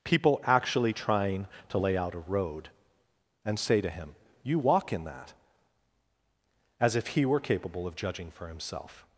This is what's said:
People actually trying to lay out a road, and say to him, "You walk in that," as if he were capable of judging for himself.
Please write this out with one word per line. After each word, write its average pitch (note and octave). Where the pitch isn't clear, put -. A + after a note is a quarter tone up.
People D#3
actually B2+
trying G2+
to -
lay F#2+
out F2
a F2
road, E2
and G#2+
say G#2+
to F#2
him, E2+
"You D3+
walk D#3
in E2+
that," C3
as A#2+
if A#2
he C#3+
were C#3
capable F2+
of E2+
judging F2
for F2
himself. -